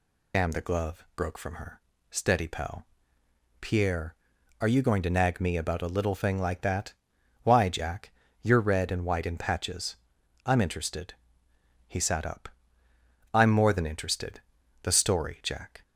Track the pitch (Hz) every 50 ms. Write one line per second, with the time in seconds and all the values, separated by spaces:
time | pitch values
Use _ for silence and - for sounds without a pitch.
0 | _ _ _ _ _ _ - 98 92 85 78 80 - - 90 85 82 80 78 -
1 | - _ _ - 85 80 - - - 78 78 - - - - _ _ _ _ _
2 | _ _ - - - - 92 82 82 80 - - 73 - - - - _ _ _
3 | _ _ _ _ _ _ _ _ _ _ _ _ - - 120 107 101 95 90 85
4 | 78 80 - _ _ _ _ _ _ _ _ _ 110 113 120 135 127 131 107 98
5 | 87 87 87 92 92 90 87 - 92 90 87 82 78 85 85 87 87 87 87 98
6 | 101 104 95 - - 101 95 95 92 90 92 - - 98 95 98 107 - - _
7 | _ _ _ _ _ _ _ _ _ 117 120 123 104 90 87 - 80 82 85 101
8 | - - _ _ _ _ _ _ - 104 123 120 104 104 98 95 92 90 95 90
9 | 87 87 87 85 82 90 85 85 - - 92 90 - - 85 87 - - - _
10 | _ _ _ _ _ _ _ _ _ 123 131 123 98 78 - - - - - 80
11 | 85 - - _ _ _ _ _ _ _ _ _ _ _ _ _ _ _ - 92
12 | - - 90 78 - 80 - - _ - - _ _ _ _ _ _ _ _ _
13 | _ _ _ _ _ _ - 110 113 110 107 107 107 107 101 90 82 76 78 -
14 | - - - - - - - - _ _ _ _ _ _ _ _ - 95 - -
15 | - - 98 85 73 76 - - - - 73 - - - _ - _ _ _